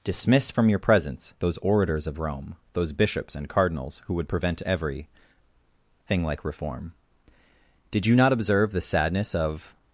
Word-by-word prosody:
dismiss 130 +3 +5
from 115 -2 +2
your 100 -3 +3
presence - - +1
those 85 -1 -1
orators 95 -6 0
of 80 0 -7
Rome, 75 -3 -7 0.2
those 85 -4 -3
bishops - - -1
and 75 -1 -9
cardinals 80 -9 -1
who - - -4
would 85 -4 -5
prevent 90 0 -3
every 75 -5 -4 1.0
thing 90 -4 0
like 75 -2 -5
reform. 85 0 -8 1.0
Did 105 -1 -1
you 115 +2 +6
not 130 +1 +6
observe 105 -3 +2
the 90 - -2
sadness 90 +6 +1
of 80 -2 -4
90 Hz, 155 wpm, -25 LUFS, 80-105 Hz, 1.0 s, you